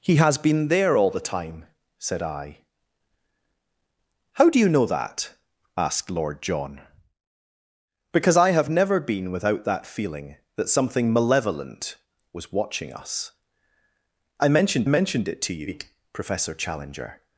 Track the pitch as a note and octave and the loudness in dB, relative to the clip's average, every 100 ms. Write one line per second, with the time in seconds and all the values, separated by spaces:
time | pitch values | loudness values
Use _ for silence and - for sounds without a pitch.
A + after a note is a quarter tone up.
0 | - D#3 D#3+ C#3 D#3 D#3 D3+ F3+ F#3+ B2+ | 4 6 6 4 2 2 2 2 4 4
1 | G2 F2 - F#2 E2 D#2+ D#2+ _ _ _ | 2 0 -4 -6 -6 -14 -20 _ _ _
2 | - F#2 E2 D2 D2 D2 _ _ _ _ | -8 -6 -6 -8 -12 -16 _ _ _ _
3 | _ _ _ _ _ _ _ _ _ _ | _ _ _ _ _ _ _ _ _ _
4 | _ _ _ - E4 C#4 G3+ D3 A2+ D2+ | _ _ _ 4 4 6 4 4 2 -2
5 | G#1+ - - _ _ _ _ - D#2 - | -4 -8 -10 _ _ _ _ -4 -2 -4
6 | - E2+ D#2 C#2+ - D#2+ C#2 C#2 - _ | -6 -4 -4 -6 -6 -4 -6 -14 -20 _
7 | _ _ _ _ _ _ _ _ _ _ | _ _ _ _ _ _ _ _ _ _
8 | _ E3+ F3+ E3+ F#3 E3 C#3+ E3 G3 G3 | _ 2 4 6 6 4 2 2 2 0
9 | C#3 G2+ F#2 F2+ G#2 G#2+ - F#2+ - - | -2 -4 -4 -2 0 0 -2 -6 -6 -8
10 | G2+ D2+ C#2+ D2 _ - G2 - C3 B2+ | -6 -8 -12 -18 _ -6 -2 0 0 0
11 | A#2 A#2 A#2 C3+ A2 D2+ C2+ G#1+ - - | 2 2 2 2 0 -6 -10 -12 -14 -14
12 | _ _ _ F2 - G2 G#2 - C#2 - | _ _ _ -16 -6 -4 -4 -8 -10 -14
13 | - - - _ _ _ _ _ _ _ | -10 -10 -10 _ _ _ _ _ _ _
14 | _ _ _ _ D3 D#3 G3 - A#2+ D3 | _ _ _ _ 4 4 4 0 2 2
15 | F#3 B2+ F2+ - - E2 D2+ D#2+ - _ | 2 -2 -4 -6 -6 -6 -8 -10 -14 _
16 | _ - - F#2+ - D#2 - D#2 C#2+ C#2+ | _ -12 -6 -4 -4 -6 -8 -8 -10 -12
17 | A1+ - _ | -12 -14 _